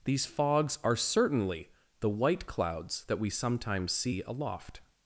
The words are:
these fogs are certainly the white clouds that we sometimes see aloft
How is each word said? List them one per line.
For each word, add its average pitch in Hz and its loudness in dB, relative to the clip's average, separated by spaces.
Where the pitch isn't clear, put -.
these 135 0
fogs 147 2
are 117 4
certainly 110 2
the 110 2
white 127 0
clouds 85 -2
that 107 0
we 107 0
sometimes 107 -2
see 101 -2
aloft 120 -8